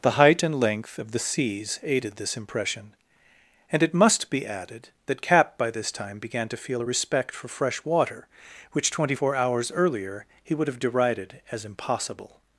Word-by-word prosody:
The - - +4
height 145 +3 +8
and 155 -5 0
length 110 -2 -1
of 110 - -9
the 120 - -2
seas 110 - -2
aided 130 -8 -1
this - - -3
impression; 105 -1 -5 0.8
and 155 +1 +3
it 165 +1 +3
must 210 +4 +6
be 135 -1 -2
added 105 +2 -10 0.2
that 135 -1 -3
Cap 170 -3 +5
by 115 - +1
this 110 -2 -4
time 100 0 -9
began 115 +1 -5
to 120 - -7
feel 120 0 -5
a - - -3
respect 125 +1 0
for - - -11
fresh - - -2
water - - 0 0.5
which - - +2
twenty 145 -3 0
four 135 0 0
hours 125 -1 +1
earlier 105 - -1 0.2
he - - -6
would 155 -1 0
have 125 -4 -5
derided 120 -6 0
as 110 -2 -6
impossible. 105 -2 -6
120 Hz, 185 wpm, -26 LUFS, 110-145 Hz, 0.8 s, height